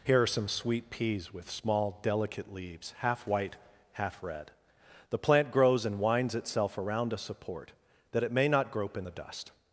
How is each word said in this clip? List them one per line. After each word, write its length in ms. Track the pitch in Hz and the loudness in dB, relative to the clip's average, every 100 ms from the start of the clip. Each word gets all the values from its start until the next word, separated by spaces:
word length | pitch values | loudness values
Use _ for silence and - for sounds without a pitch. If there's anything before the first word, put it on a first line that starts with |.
Here 180 | - 131 | 6 6
are 60 | 117 | 6
some 200 | - 104 | 0 -2
sweet 420 | - 120 117 113 | -4 -2 -2 -4
peas 420 | - 113 104 85 | -2 0 0 -4
with 180 | 90 - | -12 -12
small 500 | - 113 104 104 92 | -6 0 2 0 -2
delicate 500 | 117 104 104 - 98 | 0 0 -2 -6 -10
leaves, 440 | 95 90 82 - - | -8 -8 -10 -14 -4
half 300 | 123 120 - | -2 -2 -2
white, 300 | 104 98 - - - _ | -2 -2 -8 -20 -20 _
half 300 | - 101 - | -6 -6 -4
red. 280 | 92 78 76 _ _ _ - - - | -8 -8 -12 _ _ _ -20 -20 -6
The 80 | 113 | -2
plant 320 | - 147 143 | 6 6 6
grows 340 | 131 131 127 | 6 6 6
and 140 | 107 101 | 0 0
winds 340 | 107 117 127 | 2 2 0
itself 440 | 113 - 113 101 - | -2 -2 0 0 -2
around 360 | 98 110 117 | -2 -2 -2
a 40 | 107 | -4
support, 560 | - 104 - 85 - - _ _ _ | -8 -10 -8 -10 -12 -20 _ _ _
that 120 | 117 | -2
it 80 | 117 | 0
may 160 | 123 147 | 2 4
not 240 | 143 123 | 4 2
grope 260 | 110 101 104 | -2 -4 -4
in 80 | |
the 80 | 90 | -8
dust. 400 | 82 - - - _ _ | -10 -12 -14 -16 _ _